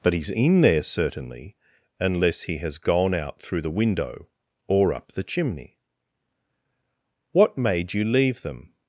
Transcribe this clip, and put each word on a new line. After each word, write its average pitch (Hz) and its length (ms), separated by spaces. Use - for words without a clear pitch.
"But 90 100
he's 85 180
in 165 320
there 82 220
certainly, 67 720
unless 90 440
he 80 140
has 76 200
gone 92 360
out 76 280
through 85 200
the 80 160
window, 87 520
or 95 260
up - 180
the 95 120
chimney." 95 540
"What 196 260
made 92 360
you 104 120
leave 127 360
them?" 64 320